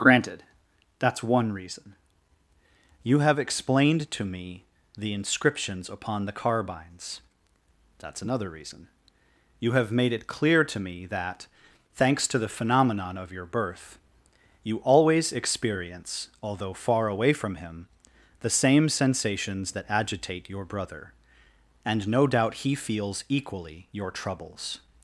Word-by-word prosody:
"Granted. 125 -2 +7 0.5
That's - - +1
one 115 -2 +2
reason." 95 +1 -12 1.1
"You 135 +5 +4
have 150 0 +5
explained 145 +2 +2
to 115 -11 -4
me 90 -1 -10 0.3
the 105 0 -4
inscriptions 100 -2 -1
upon 105 0 -5
the 105 - -6
carbines." 95 -7 -4 0.8
"That's - - -11
another 110 -3 -3
reason." 80 -3 -15 0.7
"You 120 +1 0
have 125 -5 +3
made 125 +1 +3
it 115 0 -4
clear 155 +5 +4
to 150 -8 -6
me 90 -1 -9
that, - - -6 0.5
thanks 130 +2 +4
to 130 - +1
the 110 -3 -3
phenomenon 115 -5 +2
of 95 -1 -11
your 90 -1 -10
birth, 90 -1 -5 0.6
you 110 0 -3
always 160 +5 +6
experience 95 -8 -3
although 100 -3 -7
far 115 +2 +1
away 110 +7 +3
from 110 -11 -4
him, 85 0 -14 0.5
the - - -3
same 145 +3 +6
sensations 100 -9 0
that 100 0 -8
agitate 105 -4 -3
your 100 0 -9
brother, 95 -1 -9 0.7
and 105 -2 -1
no 130 +6 +5
doubt 115 -4 +1
he 135 0 +1
feels 105 -7 -4
equally 95 - -5
your 100 -3 -7
troubles." - - -7
105 Hz, 130 wpm, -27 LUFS, 95-130 Hz, 1.1 s, Granted